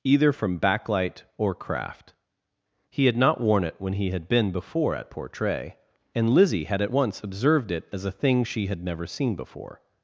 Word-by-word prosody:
Either 145 +2 +6
from 100 -10 -3
backlight 95 -1 0
or - - 0
craft - - -7 0.8
he 140 - +1
had 120 -2 +5
not 130 0 +4
worn 105 -4 +3
it 80 - -4
when 95 0 -4
he 100 -1 -2
had 90 -3 -5
been 115 -3 +3
before 120 - -2
at - - -10
Portray, - - -5 0.4
and 115 0 +3
Lizzie 125 - +5
had 100 +3 -2
at 100 - 0
once 125 -5 0
observed 120 +6 +2
it 85 -2 -3
as 100 0 -6
a 95 - -2
thing 125 +4 +2
she 110 -3 -3
had 95 -3 -5
never 85 -1 -4
seen 120 - -2
before. - - -12
105 Hz, 190 wpm, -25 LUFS, 95-125 Hz, 0.8 s, Either